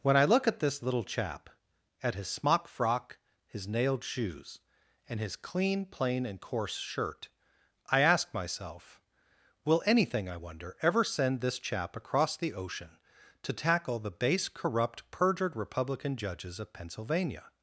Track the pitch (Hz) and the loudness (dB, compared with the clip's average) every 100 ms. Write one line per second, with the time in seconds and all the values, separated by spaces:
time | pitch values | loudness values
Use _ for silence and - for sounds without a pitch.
0 | 135 139 147 247 262 - 147 - 123 123 | 6 6 8 6 4 2 -2 0 0 0
1 | 110 - 92 73 - _ _ _ _ _ | -2 -4 -4 -6 -12 _ _ _ _ _
2 | 123 98 95 - 147 170 - - 113 120 | -2 -2 -6 -2 2 2 0 0 2 2
3 | - - _ _ _ 107 95 110 135 131 | -2 -20 _ _ _ -8 -4 0 0 0
4 | - - 104 73 - - _ _ _ _ | -4 -4 -4 -4 -14 -20 _ _ _ _
5 | _ 113 107 - - 180 190 196 190 - | _ -4 -4 -6 -6 -2 0 0 -4 -2
6 | 131 127 123 95 - 120 101 - - - | 0 0 -2 -6 -4 -4 -2 -6 -6 -4
7 | 92 - - _ _ _ _ _ - 135 | -4 -6 -20 _ _ _ _ _ 0 4
8 | 151 175 - 107 90 - 87 85 - - | 4 4 0 -4 -6 -8 -10 -12 -18 -20
9 | _ _ _ _ _ _ - 160 202 233 | _ _ _ _ _ _ 2 2 6 4
10 | 175 113 92 87 82 82 85 - 160 220 | 4 0 -2 -8 -10 -10 -12 0 2 4
11 | 208 - 131 127 127 - - 104 87 - | 0 2 2 2 -2 -2 -4 -2 -4 -8
12 | - 135 151 - 165 95 92 - 82 _ | 0 2 2 0 -6 -4 -6 -8 -12 _
13 | _ _ - _ - 117 160 170 - 117 | _ _ -20 _ -8 -2 2 2 0 -2
14 | 107 90 123 185 - - 123 110 117 - | -4 0 2 2 -2 -4 0 2 0 -2
15 | - - 185 185 185 127 104 - 131 135 | -18 2 2 2 -2 -2 -4 -2 -2 -2
16 | 143 127 98 87 90 87 104 - 85 - | -4 -4 -4 -6 -10 -10 -10 -10 -10 -10
17 | 98 165 175 85 - _ | -4 -2 -2 -6 -14 _